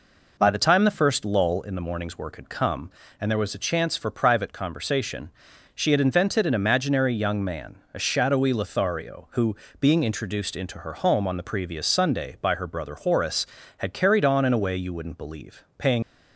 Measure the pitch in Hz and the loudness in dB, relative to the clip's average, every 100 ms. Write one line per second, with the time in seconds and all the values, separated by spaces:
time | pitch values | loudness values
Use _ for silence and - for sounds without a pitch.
0 | _ _ _ _ 104 101 - 185 208 - | _ _ _ _ 2 4 4 6 4 4
1 | 143 - 104 101 87 90 - 92 85 85 | 2 2 2 4 4 2 -2 -6 -4 -4
2 | 85 - 80 - - - 123 69 82 - | -6 -8 -10 -12 -14 -2 -2 -2 -8 -18
3 | - _ 104 107 104 104 - 170 165 - | -20 _ -2 0 0 -4 -2 0 -2 -2
4 | 110 - 131 117 98 - 92 - - 139 | -6 2 2 4 0 -6 -8 -6 -2 -2
5 | 120 62 78 _ - - _ - 156 143 | -2 -8 -12 _ -20 -20 _ -4 0 4
6 | 135 170 196 - 175 113 101 127 135 139 | 4 4 2 2 2 2 2 2 2 0
7 | 131 113 104 104 98 80 55 - _ - | 0 0 0 0 -2 -6 -10 -18 _ -6
8 | - 143 127 135 135 120 98 - 95 85 | -2 0 2 2 2 0 0 0 0 -2
9 | 60 - 85 - 117 101 - - 139 165 | -8 -16 -4 0 0 0 -14 0 4 4
10 | 117 - 101 104 98 78 92 - 80 78 | 2 -2 -4 -4 -4 -6 -8 -8 -10 -2
11 | 185 127 95 90 - 101 87 80 - - | 2 2 0 -2 -4 -4 -4 -4 -2 0
12 | 180 107 67 69 98 87 87 85 73 73 | 0 0 -4 -4 -2 -2 -4 -6 -6 -6
13 | 180 160 80 - - - - _ 95 - | 0 0 0 -4 -8 -12 -20 _ -8 0
14 | 190 214 143 139 131 120 98 92 90 85 | 2 4 4 2 2 2 0 -2 -4 -6
15 | 80 80 73 78 - - _ - 135 120 | -8 -8 -10 -10 -14 -20 _ -2 0 0
16 | - _ _ | -2 _ _